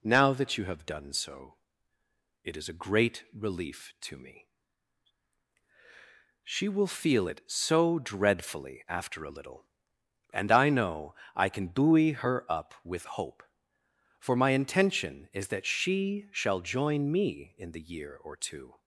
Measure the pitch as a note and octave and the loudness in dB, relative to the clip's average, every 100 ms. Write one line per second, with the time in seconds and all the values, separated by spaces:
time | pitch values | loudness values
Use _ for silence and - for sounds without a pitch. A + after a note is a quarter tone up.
0 | A2 B2+ C#3 C3 C3+ - F#2+ D#2 - D2+ | 6 6 6 4 -2 -2 -4 -6 -8 -10
1 | C#2+ C#2 - C#2 C2 _ _ _ _ _ | -8 -8 -8 -12 -18 _ _ _ _ _
2 | _ _ _ _ - D#2 D2+ E2+ - G#2+ | _ _ _ _ -12 -10 -12 -12 2 4
3 | A2+ - - G#2+ G#2 F2 D#2+ - - _ | 4 0 -18 -8 -6 -4 -6 -10 -18 _
4 | - C#2 B1+ - _ _ _ _ _ _ | -16 -16 -18 -20 _ _ _ _ _ _
5 | _ _ _ _ _ _ _ _ - - | _ _ _ _ _ _ _ _ -20 -20
6 | - - _ _ - - G3 G3 G3 - | -20 -20 _ _ -8 -4 -2 0 0 0
7 | D#3+ B2 F2+ D2+ - - - D#3+ E3+ E3+ | 2 4 2 -6 -8 -6 2 4 4 0
8 | A#2+ G2+ G#2 F#2 - D2+ C2+ C2 - F2+ | -4 2 4 4 -2 -12 -12 -16 -8 -8
9 | - - D2+ C#2+ C2 B1+ _ _ _ _ | -8 -12 -12 -12 -16 -18 _ _ _ _
10 | _ _ _ - G2+ A#2 C#3+ C3+ F#2+ D#2 | _ _ _ -4 6 8 8 4 2 -2
11 | D2+ - - - F#2+ G#2 F2+ F2+ D3+ D#3+ | -10 -16 -10 0 0 0 -4 2 6 6
12 | D#3 C#3 B2 B2+ - D#2+ - - E2 F2+ | 4 0 -2 -4 -4 -6 -6 -18 -10 -8
13 | - - D2+ _ - _ _ _ _ _ | -8 -8 -8 _ -20 _ _ _ _ _
14 | _ _ - B2 C3 C3+ C3+ F#3+ G3 - | _ _ -2 2 4 2 2 2 2 0
15 | E2+ C#2 D#2+ G2 G2 G2 - - - F#3+ | -6 -12 -12 -10 -6 -6 -4 -4 -2 -2
16 | G3 G3+ G3+ - - F#3 F#2 B2+ D3 D3 | -2 -6 -8 -4 -2 -2 -2 -2 0 0
17 | C#3+ E3+ F3+ C#2+ C#2 _ F2 D#2+ D#2+ E2 | 0 0 -2 -4 -16 _ -12 -12 -10 -10
18 | D2 C#2+ D2 D2 - D2 B1 _ | -10 -12 -16 -12 -10 -12 -16 _